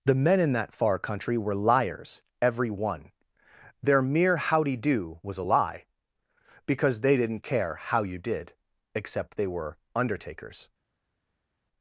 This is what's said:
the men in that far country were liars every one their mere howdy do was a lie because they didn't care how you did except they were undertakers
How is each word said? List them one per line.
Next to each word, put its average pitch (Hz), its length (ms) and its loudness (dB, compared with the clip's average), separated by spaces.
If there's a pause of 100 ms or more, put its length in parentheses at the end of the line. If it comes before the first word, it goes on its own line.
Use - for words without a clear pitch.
the 131 100 4
men 160 240 4
in 156 140 2
that 117 200 -2
far 104 240 2
country 110 400 -4
were 104 180 -2
liars 104 640 0 (200)
every 120 280 2
one 98 420 -6 (720)
their 139 200 4
mere 165 360 2
howdy 147 400 0
do 107 440 -2
was 98 160 -6
a 95 60 -4
lie 90 460 0 (800)
because 135 340 0
they 135 160 4
didn't 113 240 -2
care 95 340 -2
how 113 280 -2
you 92 160 -6
did 87 340 -6 (420)
except 104 420 -6
they 104 100 0
were 82 300 -6 (180)
undertakers 98 760 -6 (1120)